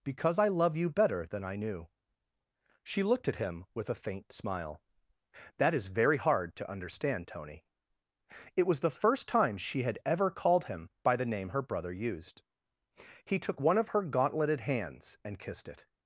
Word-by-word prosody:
"Because 160 +7 0
I 210 - +7
love 170 -4 +3
you 170 +2 +1
better 170 - +2
than 100 +3 -7
I 95 +1 -6
knew." 100 -5 -6 0.9
She 200 - 0
looked 245 +5 +2
at - - +1
him 85 0 -5
with - - -5
a - - -5
faint 95 - -8
smile. 85 -8 -6 0.8
"That - - +4
is 95 - -1
very 95 - +4
hard - - +1
to - - -8
understand, 90 -3 -3
Tony." 75 +1 -13 0.9
It 185 - +5
was 175 -5 +2
the 155 -4 0
first 235 +6 +3
time 205 - +3
she 125 +8 -1
had 120 -3 -2
ever 190 +3 +2
called 175 +1 +3
him 85 0 -9
by 125 0 +5
the 125 - -1
name 105 -5 -3
her 140 +6 -1
brother 90 -8 -5
used. 95 -2 -7 0.8
He 195 - 0
took 140 - -4
one 160 +9 +5
of 225 - +1
her 210 -1 +2
gauntleted 150 0 +1
hands 105 - -4
and - - -9
kissed - - -9
it. - - -15
125 Hz, 185 wpm, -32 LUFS, -, 0.9 s, I